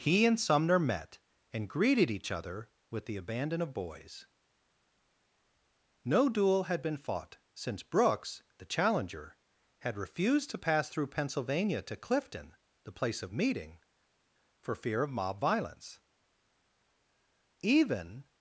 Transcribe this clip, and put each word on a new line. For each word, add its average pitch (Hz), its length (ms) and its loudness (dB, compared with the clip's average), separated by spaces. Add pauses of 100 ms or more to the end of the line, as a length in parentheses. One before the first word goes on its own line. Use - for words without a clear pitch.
He 190 240 6
and 233 140 6
Sumner 165 400 4
met 104 400 -2 (340)
and 107 160 -4
greeted 214 400 4
each 101 220 -6
other 92 400 -6 (180)
with 110 160 -6
the 104 120 -6
abandon 123 440 -4
of 160 100 -4
boys. 85 540 -10 (1800)
'No 190 240 4
duel 196 360 4
had 175 180 -2
been 156 160 -2
fought, 92 400 -6 (160)
since - 300 -6
Brooks, - 580 2 (160)
the - 80 -18
challenger, 113 720 0 (440)
had 101 200 -4
refused 240 480 0
to - 80 -8
pass 156 320 2
through 147 200 -2
Pennsylvania 143 760 -2
to - 160 -10
Clifton, 90 580 -4 (300)
the 92 80 -16
place 120 280 -4
of 92 120 -8
meeting, 101 480 -4 (800)
for - 140 -4
fear 117 280 -2
of 147 60 -2
mob 101 320 -4
violence. - 600 -4 (1600)
Even 143 680 2 (140)